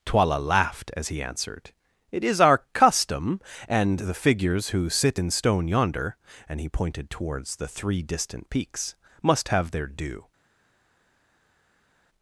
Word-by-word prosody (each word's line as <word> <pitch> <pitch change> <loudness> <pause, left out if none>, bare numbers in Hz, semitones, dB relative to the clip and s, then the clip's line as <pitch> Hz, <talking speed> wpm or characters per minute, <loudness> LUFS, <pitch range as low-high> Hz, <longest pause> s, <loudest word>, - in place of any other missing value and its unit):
Twala 70 - +3
laughed 70 - +1
as 75 - -4
he 75 - -6
answered, 65 -2 -7 0.4
"It - - -4
is - - +2
our - - +8
custom, 100 - +4 0.3
and 100 -4 +2
the 95 -3 -5
figures 100 -7 +2
who 90 -6 -1
sit 135 - +3
in 90 -2 -1
stone 95 -5 +2
yonder," - - 0 0.3
and 75 0 -7
he 80 - -7
pointed 75 -5 -5
towards 75 -6 -6
the - - -8
three 100 -4 -4
distant 75 - -6
peaks, - - -4 0.3
"must - - +3
have 85 -3 +1
their 75 -3 -5
due. 70 0 -10
85 Hz, 145 wpm, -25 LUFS, 75-100 Hz, 0.4 s, our